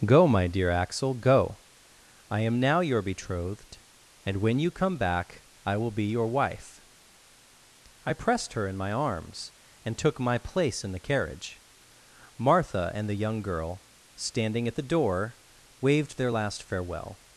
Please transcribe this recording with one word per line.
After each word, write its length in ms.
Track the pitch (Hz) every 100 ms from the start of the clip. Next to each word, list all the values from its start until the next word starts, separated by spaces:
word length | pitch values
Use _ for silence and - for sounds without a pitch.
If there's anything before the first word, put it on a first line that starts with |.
"Go, 240 | 107 139 175
my 200 | 107 90
dear 240 | 92 90
Axel, 420 | 87 90 - 135
go! 440 | 127 127 131 87 95 - - - - - - -
I 80 | 104
am 200 | 113 120
now 200 | 131 160
your 240 | 170 117
betrothed; 760 | 95 92 - 90 87 104 - - - - - -
and 120 | - 98
when 200 | 110 123
you 140 | 170
come 260 | - 190 165
back 460 | 92 87 87 - - -
I 140 | 98 104
will 140 | 117
be 140 | 107
your 200 | 104 117
wife." 560 | 113 131 117 87 - - - - - - - - - - - - - -
I 100 | -
pressed 400 | 131 - 240 -
her 140 | 120 98
in 80 |
my 160 | 95 98
arms 600 | 110 147 87 82 - - - - -
and 100 | 110
took 240 | 117 156 -
my 200 | 123 120
place 440 | - 185 156 -
in 80 | 101
the 80 | 92
carriage. 600 | - 139 80 65 - - - - - - - - -
Martha 580 | - 120 175 147 98 87
and 160 | 107 107
the 60 | 101
young 260 | 107 110
girl, 400 | 101 82 82 90 - - - -
standing 540 | - - 110 113 117
at 60 | 135
the 60 |
door, 540 | 135 165 117 90 107 - - - - -
waved 360 | 135 147 143 -
their 140 | 127
last 320 | 113 104 -
farewell. 560 | - 95 90 82 - 101 -